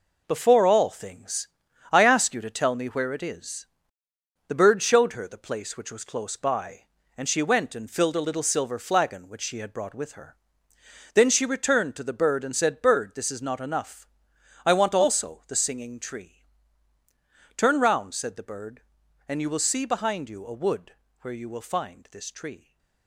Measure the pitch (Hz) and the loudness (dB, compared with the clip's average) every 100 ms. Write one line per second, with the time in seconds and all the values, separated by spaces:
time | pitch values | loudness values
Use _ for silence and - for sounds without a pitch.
0 | _ _ _ 151 226 240 185 214 117 - | _ _ _ 0 6 8 8 4 2 -4
1 | 98 92 - - - _ _ _ - 170 | -16 -16 -10 -8 -10 _ _ _ 2 6
2 | 220 254 - 120 110 - 131 123 127 135 | 6 6 2 -4 -8 0 0 0 -4 -4
3 | 127 139 170 - - - - _ _ _ | -4 -4 -8 -10 -12 -14 -16 _ _ _
4 | _ _ _ _ _ 139 190 214 - 240 | _ _ _ _ _ 6 6 6 4 4
5 | 240 - 92 110 - 113 101 - 107 110 | 4 -2 -12 -14 -8 -8 -8 -12 -12 -14
6 | - 123 104 - 139 120 90 - _ _ | -8 -8 -8 -4 -2 -2 -6 -16 _ _
7 | _ - 139 156 151 240 143 117 110 - | _ -8 -4 -2 2 0 0 -10 -8 0
8 | 170 165 151 160 151 156 127 120 - 185 | 0 2 -2 -2 0 0 -2 -6 0 0
9 | 156 95 87 107 - 113 107 117 98 113 | 0 -6 -16 -10 -8 -8 -8 -8 -10 -10
10 | 143 - - _ _ _ _ _ - - | -12 -12 -20 _ _ _ _ _ -20 -20
11 | - - 247 254 262 254 - 262 160 127 | 0 4 6 4 0 -2 2 2 0 -6
12 | 131 120 160 139 135 127 160 147 254 196 | -8 0 2 2 -4 0 -2 2 2 2
13 | 101 - - 131 135 127 131 156 - - | 0 -8 -8 -6 -6 -6 -4 -6 -6 -18
14 | - _ _ _ _ _ 170 180 196 196 | -20 _ _ _ _ _ 2 4 4 4
15 | 202 - 87 80 _ 131 - 127 120 120 | 4 2 -4 -14 _ -4 -4 -6 -10 -12
16 | - 123 90 _ _ _ _ _ _ _ | -12 -12 -14 _ _ _ _ _ _ _
17 | _ _ _ _ _ - 233 294 240 165 | _ _ _ _ _ 2 2 4 2 2
18 | 98 - 127 98 - 101 107 127 _ _ | -2 -8 -8 -10 -12 -12 -12 -16 _ _
19 | _ _ - 143 151 156 - 262 262 226 | _ _ -8 -6 -4 -2 -2 -2 -2 -2
20 | 220 202 127 101 104 120 185 110 175 _ | -2 -4 -8 -12 -12 -4 -2 -2 -8 _
21 | _ _ 127 120 117 117 - 180 110 90 | _ _ -12 -10 -10 -12 -4 -4 -6 -16
22 | _ 101 - - 156 101 _ _ _ _ | _ -16 -16 -12 -14 -14 _ _ _ _